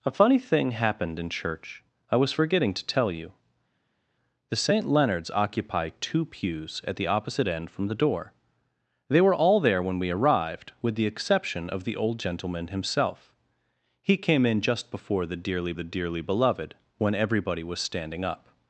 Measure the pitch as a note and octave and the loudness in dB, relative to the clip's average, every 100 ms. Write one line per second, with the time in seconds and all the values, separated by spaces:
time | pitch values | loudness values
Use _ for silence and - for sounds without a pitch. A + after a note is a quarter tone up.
0 | C3+ - A3 C4 - D#3 C3+ A2+ A2+ G#2 | -4 4 6 6 2 0 0 0 -2 0
1 | E2+ D#2+ E2+ - E2 D#2+ - - _ _ | -4 -4 -6 -4 -6 -6 -12 -20 _ _
2 | _ A#2+ C3+ - D#3+ F3+ A#2+ F#2+ - C3+ | _ 2 2 2 2 2 2 0 -2 0
3 | A2 E2+ E2 _ _ _ _ _ _ _ | 0 -2 -10 _ _ _ _ _ _ _
4 | _ _ _ _ _ A2 - G#3+ F3 D3 | _ _ _ _ _ -2 2 2 4 2
5 | C3 F2 E2 - G#2 - G2+ F2 E2 - | 4 0 -2 -2 0 -2 -4 -4 -4 -6
6 | - D#3+ D#3 - F#2+ D#2+ D#2+ - - G2 | -2 -2 -2 -4 -4 -4 -8 -8 -8 -4
7 | E2+ G#2 A#2 B2+ G#2 D#2+ E2 - G2+ A2 | 0 0 -2 -2 -2 -2 -8 -6 -4 0
8 | D3 F2+ D#2+ _ _ _ _ _ _ _ | 0 0 -6 _ _ _ _ _ _ _
9 | _ D3+ F#3+ E3+ E3+ G#3 C#3 F#2 F2+ F#2 | _ 4 4 4 4 4 4 2 0 0
10 | F2+ F2+ C#3+ A#2+ E2 E2+ - _ A#2 A2 | 0 2 2 2 0 -8 -14 _ -4 0
11 | G#2+ G#2+ - F#3+ - F2 E2+ F#2+ G2+ G2+ | -2 -2 0 0 0 -6 -6 -6 -6 -2
12 | A2 A#2 F#2 F2 F#2 E2+ E2+ G2 - - | -2 -2 -4 -4 -6 -6 -4 -6 -2 0
13 | A#2 - _ _ _ _ _ _ _ _ | -2 -4 _ _ _ _ _ _ _ _
14 | - F#3+ - D3+ B2 A2 A2+ A#2 - G2+ | 0 2 4 4 4 2 0 -2 -6 -12
15 | - G2 E2+ F2 F#2 F2+ F2 E2+ E2+ F#2 | -2 -2 -2 -4 -4 -2 -2 -6 -6 -4
16 | F2 E2+ D#2+ G2+ B2+ G#2+ D#2 - _ _ | -2 -4 -2 2 2 0 -8 -12 _ _
17 | G#2 G2+ G#2+ A2 F#2 E2+ E2 F2 - F#2 | 0 0 0 0 0 -4 -4 -6 -6 -6
18 | D#2+ E2 F#2 E2+ _ _ | -6 -4 -4 -6 _ _